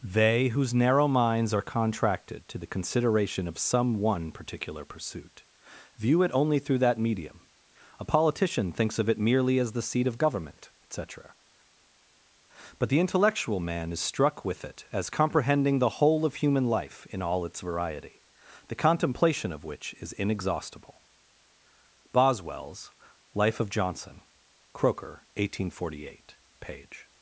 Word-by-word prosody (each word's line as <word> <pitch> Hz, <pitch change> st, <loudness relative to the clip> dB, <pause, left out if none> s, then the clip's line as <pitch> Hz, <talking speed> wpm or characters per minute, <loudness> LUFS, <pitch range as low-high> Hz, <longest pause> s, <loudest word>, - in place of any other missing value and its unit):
They 110 Hz, +4 st, +4 dB
whose 130 Hz, 0 st, 0 dB
narrow 130 Hz, +4 st, +5 dB
minds 115 Hz, -4 st, +2 dB
are 100 Hz, -, +2 dB
contracted 110 Hz, +1 st, -2 dB
to -, -, -9 dB
the -, -, -10 dB
consideration 105 Hz, -2 st, 0 dB
of 85 Hz, -1 st, -9 dB
some 125 Hz, -2 st, +2 dB
one 100 Hz, -6 st, -1 dB
particular -, -, -10 dB
pursuit, -, -, -12 dB, 0.5 s
view 145 Hz, +12 st, +3 dB
it 180 Hz, -, +1 dB
only 145 Hz, +3 st, +3 dB
through 140 Hz, -2 st, 0 dB
that 120 Hz, -2 st, +4 dB
medium, 110 Hz, -8 st, -4 dB, 0.5 s
a -, -, -9 dB
politician 155 Hz, -, +2 dB
thinks 110 Hz, +5 st, -1 dB
of 110 Hz, -1 st, 0 dB
it 110 Hz, -1 st, +2 dB
merely 130 Hz, +4 st, +3 dB
as 120 Hz, -4 st, -1 dB
the 120 Hz, -, -2 dB
seat 125 Hz, +3 st, 0 dB
of 120 Hz, -2 st, -3 dB
government, 120 Hz, -, -2 dB
et -, -, -30 dB
cetera; -, -, -11 dB, 1.4 s
but -, -, 0 dB
the 140 Hz, +6 st, +3 dB
intellectual 185 Hz, -, +2 dB
man 85 Hz, -1 st, -5 dB
is 85 Hz, -, -4 dB
struck -, -, +1 dB
with -, -, -5 dB
it -, -, -13 dB
as -, -, -3 dB
comprehending 145 Hz, -3 st, +3 dB
the 125 Hz, -2 st, +1 dB
whole 155 Hz, +1 st, +5 dB
of 155 Hz, -, 0 dB
human 140 Hz, -3 st, +2 dB
life 115 Hz, -2 st, -2 dB
in 95 Hz, -, -7 dB
all 90 Hz, 0 st, -1 dB
its 85 Hz, -, -7 dB
variety, 85 Hz, -3 st, -6 dB, 0.4 s
the -, -, -8 dB
contemplation 155 Hz, -, +2 dB
of 75 Hz, +1 st, -12 dB
which 75 Hz, -2 st, -9 dB
is -, -, -9 dB
inexhaustible." 100 Hz, -1 st, -4 dB, 1.1 s
Boswell's 125 Hz, -7 st, 0 dB, 0.4 s
Life 105 Hz, +2 st, +1 dB
of 115 Hz, -, 0 dB
Johnson 100 Hz, -3 st, -4 dB, 0.5 s
(Croker, -, -, -2 dB
eighteen 100 Hz, -2 st, -3 dB
forty 80 Hz, -4 st, -7 dB
eight), 75 Hz, -, -16 dB, 0.2 s
page. -, -, -14 dB
115 Hz, 150 wpm, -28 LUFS, 100-135 Hz, 1.4 s, narrow